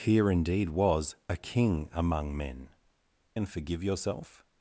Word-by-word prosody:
Here 110 -2 +6
indeed 90 +2 +2
was 80 -3 +2
a - - -1
king 105 -11 +1
among 80 -3 -1
men. 65 -2 -8 0.6
"And 110 -2 -2
forgive 85 -2 -6
yourself?" 95 -2 -4
85 Hz, 130 wpm, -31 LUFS, 75-100 Hz, 0.6 s, Here